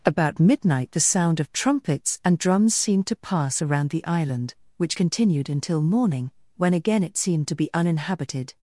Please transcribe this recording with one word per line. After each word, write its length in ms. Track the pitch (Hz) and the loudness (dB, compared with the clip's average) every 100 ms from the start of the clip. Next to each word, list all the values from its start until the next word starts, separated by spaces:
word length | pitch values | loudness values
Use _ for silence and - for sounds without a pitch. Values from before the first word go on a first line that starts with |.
About 360 | - 160 156 - | 0 0 -2 4
midnight 540 | 170 294 185 131 - | 4 4 2 0 -2
the 60 | 165 | -2
sound 400 | - 190 170 160 | 0 2 0 0
of 140 | 147 | -2
trumpets 640 | - 262 285 - 139 - - | -2 0 0 -2 -4 -4 -2
and 140 | - 175 | 0 2
drums 340 | 185 190 220 | 2 2 2
seemed 320 | - - 196 | 2 0 0
to 100 | 190 | 0
pass 460 | 226 - 180 139 - | -6 -4 -2 -2 -2
around 300 | 151 143 143 | -2 0 0
the 120 | 165 | -4
island, 500 | 160 170 147 123 123 - - - | -2 -2 -2 -4 -6 -10 -20 -6
which 200 | 170 | -4
continued 540 | - 180 - 226 147 135 | 0 -2 2 2 2 -2
until 320 | 143 - 160 | -4 -2 0
morning, 500 | 156 226 240 131 127 - - - | 2 2 0 -2 -6 -12 -20 -2
when 160 | 180 | 0
again 300 | 180 214 220 | 2 2 0
it 140 | 170 - | 0 -2
seemed 320 | 190 165 143 | 0 0 -2
to 60 | 151 | -2
be 120 | 151 | -2
uninhabited. 840 | 165 175 160 147 185 139 135 131 - _ | 0 0 0 -2 -6 -6 -8 -10 -14 _